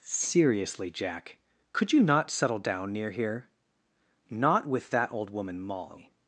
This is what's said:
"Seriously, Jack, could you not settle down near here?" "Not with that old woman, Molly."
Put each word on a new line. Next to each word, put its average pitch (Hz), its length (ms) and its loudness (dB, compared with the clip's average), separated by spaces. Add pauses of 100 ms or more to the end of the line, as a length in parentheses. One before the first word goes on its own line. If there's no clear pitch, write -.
"Seriously, 104 840 0
Jack, 85 480 -8 (360)
could - 200 2
you 302 80 8
not 156 300 4
settle 120 280 0
down 95 320 -4
near 107 200 -4
here?" 110 360 -4 (800)
"Not 151 380 2
with 131 260 -2
that 120 220 0
old 107 160 -6
woman, 95 320 -6
Molly." 92 520 -10 (140)